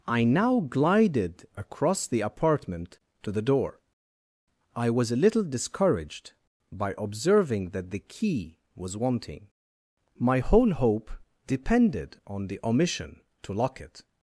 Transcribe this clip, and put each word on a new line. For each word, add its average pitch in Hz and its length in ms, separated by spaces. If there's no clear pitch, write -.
I 117 160
now 208 380
glided 143 840
across - 520
the 117 140
apartment 104 800
to - 80
the 104 100
door. 117 380
I 120 140
was 117 220
a 120 40
little 214 280
discouraged 127 920
by 98 260
observing 110 720
that 92 220
the 101 80
key 120 580
was 92 220
wanting. 110 500
My 123 220
whole 208 360
hope 113 400
depended 135 720
on 98 200
the 98 160
omission 113 580
to 101 100
lock 117 280
it. - 220